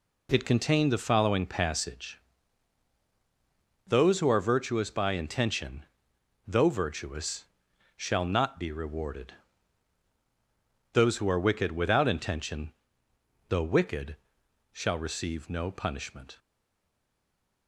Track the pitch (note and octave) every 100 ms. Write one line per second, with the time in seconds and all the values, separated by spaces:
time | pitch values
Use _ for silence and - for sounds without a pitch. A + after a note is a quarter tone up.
0 | _ _ - B2+ - A#2+ - D#3 D3+ A2+
1 | - A2+ G#2+ G2+ F2+ - E2+ D2 - -
2 | - - _ _ _ _ _ _ _ _
3 | _ _ _ _ _ _ _ _ - A#2+
4 | E3+ F#3 D3+ A2 F#2+ B2+ - A#2 G#2 -
5 | G2 F#2 D#2 - A#2 - C2+ B1+ - _
6 | _ _ _ _ - A2+ D#3+ A#2+ D#2 -
7 | C#2 D2 - - _ _ _ _ _ _
8 | - G2+ F2+ G#2 C3 - E2+ D2+ D#2 D#2
9 | D2+ C2+ B1+ - _ _ _ _ _ _
10 | _ _ _ _ _ _ _ _ _ B2
11 | A#2 A2+ G2+ F2+ G2+ G#2+ F2+ E2 F2 A#2
12 | D3 E2 - D#2+ - D2+ D#2 _ _ _
13 | _ _ _ _ _ F2+ D#2+ C3 F3+ D2+
14 | C#2+ D2+ _ _ _ _ _ - A2 E2
15 | D#2 - F2 E2 - E2+ F2 - F2 C#2+
16 | - C#2+ C2+ - _ _ _ _ _ _
17 | _ _ _ _ _ _